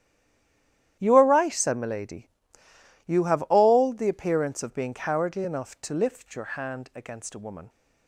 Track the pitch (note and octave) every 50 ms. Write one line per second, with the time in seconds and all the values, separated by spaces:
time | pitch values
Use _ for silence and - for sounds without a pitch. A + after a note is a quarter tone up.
0 | _ _ _ _ _ _ _ _ _ _ _ _ _ _ _ _ _ _ _ _
1 | F#3+ G#3 B3 C4+ C4+ C4+ C#4+ D4+ F4 D#4+ - - - D3 B2 A#2+ A#2 A2+ A2 G#2
2 | G2+ - E2+ - - _ _ _ _ _ _ _ _ _ _ _ _ _ _ _
3 | _ - E3 F3+ F3 F3 E3 D3 - _ F3+ G#3 G#3 A3 A#3 B3 C4 C4 A#3+ G#3+
4 | A3+ G3+ F3+ - - F3+ E3 D#3 D3+ C#3+ C3 - - A#2+ _ C#3 B2+ B2+ B2 -
5 | - E3 D3+ D#3 E3+ F3 E3+ F#3+ F#3+ F3+ D#3 C3+ C3 - - _ - - D3 D#3
6 | G#3+ B3+ - - - _ - B2 A2 - - C#3+ C3+ C3+ C3 B2+ B2+ - _ B2+
7 | A#2+ - A#2 A2+ - - - G#2+ G#2 G#2+ G2 E2+ E2 - _ _ _ _ _ _
8 | _